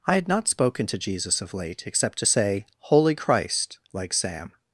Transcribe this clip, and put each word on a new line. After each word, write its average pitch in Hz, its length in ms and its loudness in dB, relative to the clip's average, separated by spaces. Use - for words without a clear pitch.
I 185 80 4
had 87 120 -2
not - 200 0
spoken 127 400 0
to - 100 -6
Jesus 92 440 -2
of 92 120 -10
late 87 320 -8
except - 340 -2
to 113 60 -4
say 101 400 2
"Holy 156 360 6
Christ!" - 680 -2
like 92 220 -6
Sam. 85 400 -4